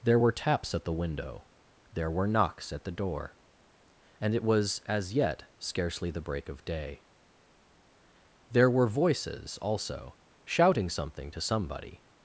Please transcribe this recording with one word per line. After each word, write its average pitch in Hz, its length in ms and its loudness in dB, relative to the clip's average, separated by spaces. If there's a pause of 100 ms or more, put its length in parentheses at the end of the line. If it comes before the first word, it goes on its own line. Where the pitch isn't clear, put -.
There 117 160 6
were 117 140 6
taps - 420 -2
at 85 120 -4
the 85 80 -2
window, 78 520 -4 (460)
there 80 200 -2
were 92 160 0
knocks 107 440 0
at - 120 -8
the 92 80 -6
door 87 460 -6 (800)
and 107 140 0
it 113 100 0
was 107 440 2
as 101 260 -2
yet 107 320 0 (140)
scarcely 87 520 -4
the 80 100 -6
break 71 280 -6
of 71 160 -12
day! 73 380 -8 (1500)
There 123 220 6
were 123 160 6
voices - 720 -2
also, 95 560 -6 (300)
shouting 165 440 4
something 73 420 -6
to 82 100 -10
somebody. 92 600 -4 (220)